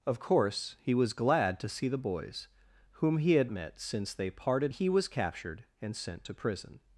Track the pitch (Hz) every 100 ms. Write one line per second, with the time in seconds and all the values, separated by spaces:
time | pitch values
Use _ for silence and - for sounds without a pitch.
0 | - 120 - 185 101 - - - - 123
1 | 120 - 120 156 98 92 107 - 131 135
2 | 120 87 - - - _ _ _ _ -
3 | 160 156 160 156 120 101 80 - - 110
4 | 98 - 95 - - 131 143 127 185 190
5 | 185 - 90 - 85 92 - _ 107 104
6 | - 87 - - 120 92 - - _